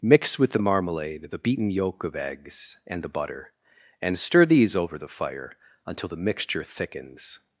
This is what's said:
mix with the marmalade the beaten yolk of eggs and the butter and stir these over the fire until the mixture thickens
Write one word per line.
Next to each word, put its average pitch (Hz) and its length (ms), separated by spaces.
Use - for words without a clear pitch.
mix 131 360
with 131 120
the - 60
marmalade 82 720
the - 80
beaten 117 320
yolk 95 340
of 78 120
eggs 69 720
and 87 160
the 76 60
butter 69 440
and 92 160
stir 170 300
these 131 280
over 85 220
the 73 100
fire 67 440
until 85 240
the 82 60
mixture 87 480
thickens - 760